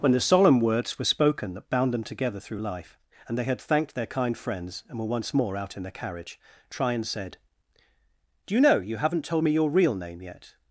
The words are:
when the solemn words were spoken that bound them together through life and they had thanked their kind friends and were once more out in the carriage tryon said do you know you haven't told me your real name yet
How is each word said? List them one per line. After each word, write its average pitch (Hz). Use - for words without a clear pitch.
when 131
the 127
solemn 180
words 113
were 123
spoken 147
that -
bound 127
them 117
together 110
through 107
life 98
and 117
they 123
had 123
thanked 151
their 117
kind 120
friends 90
and 120
were 113
once 113
more 107
out 98
in 98
the 92
carriage 87
tryon 120
said 98
do 185
you 247
know 262
you 101
haven't 151
told 160
me 156
your 156
real 156
name 87
yet -